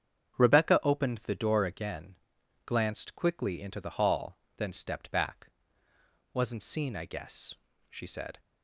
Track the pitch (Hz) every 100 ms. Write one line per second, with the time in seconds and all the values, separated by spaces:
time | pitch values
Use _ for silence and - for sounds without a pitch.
0 | _ _ _ - 123 147 - 175 143 143
1 | 131 117 - 98 110 107 95 - 107 82
2 | 85 92 _ _ _ _ - 117 110 107
3 | - - 170 - 110 82 95 95 85 -
4 | 104 82 82 - _ _ 101 - - 80
5 | - 92 78 - - _ _ _ _ _
6 | _ _ _ 127 123 117 - 151 143 95
7 | 85 - - - - - _ _ _ -
8 | - - - - _ _